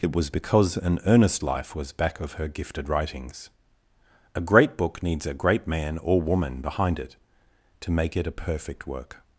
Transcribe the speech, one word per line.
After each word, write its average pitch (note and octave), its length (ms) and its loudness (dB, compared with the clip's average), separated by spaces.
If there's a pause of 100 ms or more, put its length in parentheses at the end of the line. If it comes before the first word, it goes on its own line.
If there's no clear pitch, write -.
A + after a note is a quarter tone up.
It E2 140 -2
was E2 160 0
because F#2+ 460 2
an F2 300 0
earnest G#2+ 380 6
life C2 320 -4
was D2 180 -6
back - 280 -2
of D2+ 140 -8
her D#2 140 -4
gifted D2+ 400 -8
writings. D2+ 640 -4 (880)
A F2+ 40 -2
great G#2+ 380 6
book - 260 -2
needs E2 240 -2
a D2 80 -4
great F2 360 0
man D#2+ 300 -2
or F2+ 220 2
woman D#2 400 0
behind E2+ 380 0
it C2 160 -10 (640)
to - 120 -6
make E2 260 0
it E2+ 100 -2
a D2+ 60 -6
perfect - 540 -8
work. C2 360 -12 (160)